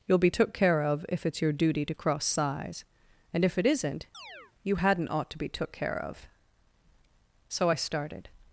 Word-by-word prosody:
You'll 185 - +6
be 180 -1 +5
took 230 +5 +2
care 170 -6 +4
of, 145 +1 -1
if 175 -1 -3
it's 160 - -3
your 155 -2 +2
duty 155 -1 +1
to 160 - -5
cross; 150 -2 -1
size 140 - -1 0.5
and 170 +3 +2
if 185 0 +1
it 225 - +3
isn't, 285 0 0 0.6
you 200 0 +1
hadn't 190 -3 +2
ought 155 -1 -2
to - - -11
be - - -4
took - - -6
care - - -4
of.' - - -9 1.2
So 175 -2 +1
I 165 - +5
started. 145 - -5
165 Hz, 190 wpm, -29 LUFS, 150-185 Hz, 1.2 s, You'll